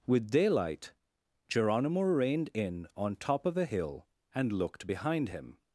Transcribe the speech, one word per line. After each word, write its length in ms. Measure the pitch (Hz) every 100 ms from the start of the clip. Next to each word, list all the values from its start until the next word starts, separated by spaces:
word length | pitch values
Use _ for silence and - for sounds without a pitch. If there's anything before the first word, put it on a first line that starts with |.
| -
With 240 | 123 107
daylight, 640 | 131 208 143 85 76 - _ _ _ _ _ _
Geronimo 540 | 120 110 110 143 180
reined 480 | 190 160 127 151 151
in 320 | 110 98 87 85 -
on 200 | 104 101
top 280 | - 143
of 100 | 180
a 120 | 170 165
hill 420 | 101 78 69 _ _ _
and 160 | 135 127
looked 380 | 98 87 - 95
behind 440 | 95 139 165 123
him. 280 | 82 62 58 _